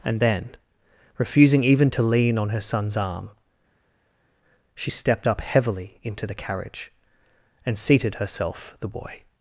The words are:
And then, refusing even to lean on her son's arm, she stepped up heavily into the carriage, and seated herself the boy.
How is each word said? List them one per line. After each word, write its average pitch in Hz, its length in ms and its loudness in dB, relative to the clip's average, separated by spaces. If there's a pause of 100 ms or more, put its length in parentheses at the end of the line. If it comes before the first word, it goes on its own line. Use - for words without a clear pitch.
And 113 180 -2
then, 110 300 0 (680)
refusing 139 460 6
even 135 280 4
to - 100 0
lean 117 360 2
on 104 120 -2
her 110 120 -4
son's 104 340 -4
arm, 95 340 -4 (1500)
she - 160 -6
stepped - 380 0
up 113 140 0
heavily 104 640 -2
into 107 240 -8
the 98 80 -10
carriage, - 580 -10 (760)
and 113 120 -2
seated 123 380 2
herself - 640 -6
the 104 80 -8
boy. - 340 -14 (200)